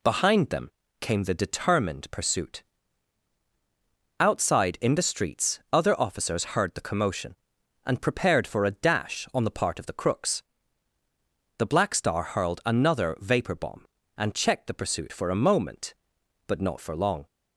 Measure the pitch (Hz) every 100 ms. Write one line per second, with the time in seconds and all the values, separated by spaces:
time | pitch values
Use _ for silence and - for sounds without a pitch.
0 | 117 - 190 214 151 71 62 _ _ _
1 | - 104 98 90 98 - - 170 95 69
2 | - - - - 78 - _ _ _ _
3 | _ _ _ _ _ _ _ _ _ _
4 | _ _ 185 208 - 135 92 - 117 151
5 | - - 82 - - - _ 151 180 196
6 | 110 - - - - - 98 - - 104
7 | 104 - - - _ _ _ _ - 127
8 | - - 196 147 - 107 101 98 165 147
9 | - - - 131 110 - 90 - - -
10 | 160 - - - _ _ _ _ _ _
11 | _ _ _ _ _ - 110 156 202 -
12 | 110 85 90 - 90 87 117 117 151 139
13 | 85 - 98 123 120 85 62 - _ _
14 | _ - 107 - - 208 - - 98 -
15 | 76 - 90 95 156 196 76 - - _
16 | _ _ _ _ - 101 95 71 - 80
17 | 98 85 73 _ _